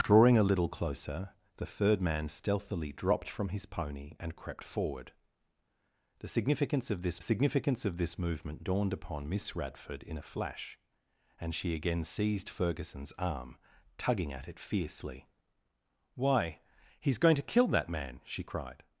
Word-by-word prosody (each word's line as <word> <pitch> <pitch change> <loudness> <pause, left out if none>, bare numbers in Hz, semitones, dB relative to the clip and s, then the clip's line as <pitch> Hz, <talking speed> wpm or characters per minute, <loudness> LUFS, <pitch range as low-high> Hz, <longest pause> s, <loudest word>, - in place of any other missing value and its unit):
Drawing 115 +4 +10
a 110 - +7
little 95 -4 +3
closer, 95 +3 -3 0.3
the - - -4
third 105 -1 +3
man 80 -3 0
stealthily 100 -2 -1
dropped - - +1
from 100 - -3
his 100 +3 -5
pony 75 -4 -6
and 80 -1 -7
crept - - -10
forward. 65 -3 -4 1.1
The - - -9
significance 145 -2 +2
of 95 -5 -2
this 90 -2 +1
significance 135 +2 +2
of 90 -4 -1
this 85 0 0
movement 80 -3 -4
dawned 95 +1 +1
upon 75 -6 -7
Miss 100 +4 0
Radford 70 -6 -7
in 80 - -8
a - - -10
flash, - - -6 0.6
and 85 -1 -4
she 85 0 0
again 85 +1 -1
seized 105 +4 +2
Ferguson's 85 -4 -2
arm, 65 -9 -4 0.4
tugging 90 - 0
at 70 +4 -10
it 85 - -12
fiercely. 65 +1 -2 0.9
"Why, 125 - +2 0.4
he's 130 -5 +3
going 165 0 +8
to 140 - -4
kill 245 +1 +7
that 85 - +2
man!" 70 -6 -6
she - - -4
cried. - - -8
90 Hz, 155 wpm, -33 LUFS, 80-105 Hz, 1.1 s, Drawing